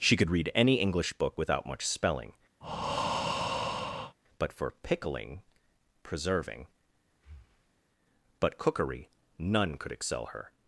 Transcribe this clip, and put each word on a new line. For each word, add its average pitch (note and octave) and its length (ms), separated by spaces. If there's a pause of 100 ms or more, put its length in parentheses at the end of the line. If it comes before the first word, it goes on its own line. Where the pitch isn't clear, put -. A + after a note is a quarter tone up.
She - 160
could E2 140
read E2 260
any B2 200
English F2+ 360
book - 300
without D2+ 260
much C2+ 220
spelling, C2 480 (2000)
but D#2+ 120
for - 320
pickling, C#2 580 (640)
preserving, D#2+ 640 (1700)
but - 200
cookery, C2+ 520 (300)
none F#2 360
could - 140
excel A#1+ 360
her. - 260 (160)